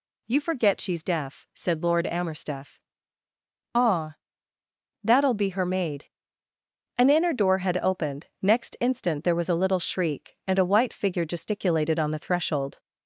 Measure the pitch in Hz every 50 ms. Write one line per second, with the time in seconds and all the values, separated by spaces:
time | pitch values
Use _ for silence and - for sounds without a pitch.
0 | _ _ _ _ _ - 226 294 - - 320 240 226 202 185 - - - 175 160
1 | - - 175 160 143 135 - - _ _ _ - - - 165 156 165 175 170 170
2 | 165 - - 175 175 170 160 - - - 143 135 143 - - _ _ _ _ _
3 | _ _ _ _ _ _ _ _ _ _ _ _ _ _ _ 240 247 233 190 165
4 | 156 156 151 _ _ _ _ _ _ _ _ _ _ _ _ _ _ _ _ _
5 | - 208 233 269 277 277 233 196 208 196 170 190 185 180 185 190 180 160 143 143
6 | - _ _ _ _ _ _ _ _ _ _ _ _ _ _ _ _ _ _ -
7 | 254 269 294 320 349 349 302 240 202 185 185 190 185 190 170 180 - 185 190 -
8 | 165 147 139 - - _ _ _ - 190 220 247 - - - - - 254 254 -
9 | - 180 156 147 - 180 170 170 170 - 170 170 185 185 190 180 - - - 190
10 | 180 160 147 - _ - _ _ _ - 190 190 185 175 196 214 254 226 - -
11 | - 196 175 180 165 156 175 160 - - 208 _ - 185 165 160 156 151 160 156
12 | 156 151 151 151 - - 180 175 - - 160 143 135 139 - _ _ _ _ _
13 | _